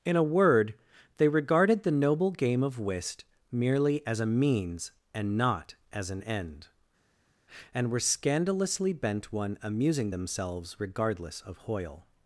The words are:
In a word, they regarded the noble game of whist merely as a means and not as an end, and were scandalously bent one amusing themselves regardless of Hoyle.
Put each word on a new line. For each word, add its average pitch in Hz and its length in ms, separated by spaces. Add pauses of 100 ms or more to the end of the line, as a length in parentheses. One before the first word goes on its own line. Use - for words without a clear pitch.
In 175 120
a 170 80
word, 151 500 (440)
they 151 100
regarded 165 560
the 175 80
noble 151 400
game 127 320
of 131 160
whist 95 440 (280)
merely 135 560
as 113 120
a 113 60
means 110 680 (220)
and 104 240
not 113 380 (180)
as 95 160
an 95 140
end, 87 460 (1040)
and 123 160
were 120 100
scandalously 185 920
bent 104 400
one 101 300
amusing 113 480
themselves 90 680
regardless 98 640
of 92 180
Hoyle. 92 460 (200)